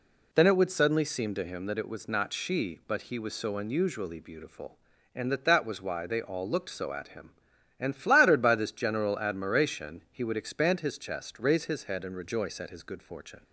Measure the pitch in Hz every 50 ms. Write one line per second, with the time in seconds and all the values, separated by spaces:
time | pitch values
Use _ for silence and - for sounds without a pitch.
0 | _ _ _ _ _ _ _ 156 165 190 196 185 185 185 - - 147 147 151 156
1 | 151 - - - 117 107 98 98 90 87 90 90 92 101 104 110 104 98 110 104
2 | - - 110 104 101 - - - - - 185 175 117 90 82 - _ - 107 101
3 | - - 123 117 110 107 - - - 107 101 101 104 107 123 160 190 185 - -
4 | 98 82 82 82 80 - 82 78 78 - - - 73 - - _ _ _ _ _
5 | _ _ _ 123 123 127 139 131 139 165 170 160 - 113 101 - 92 95 87 85
6 | 85 90 113 113 - - 95 92 92 101 139 180 180 - - - 87 71 71 71
7 | - - - - - - _ _ _ _ _ _ _ _ _ _ 135 135 131 -
8 | - 190 262 302 294 196 160 127 117 120 117 110 107 104 - - - 110 110 110
9 | 107 101 101 - 107 104 98 95 98 98 107 135 156 139 - - 76 76 80 85
10 | _ _ _ - 123 113 107 107 - - - - 151 170 185 175 160 143 - -
11 | - - 82 67 - - - - 110 135 160 160 - - 160 - - - 98 92
12 | 87 92 92 90 87 90 117 113 101 90 - - 87 - 90 82 - - 98 90
13 | - _ 87 76 - - - - _ _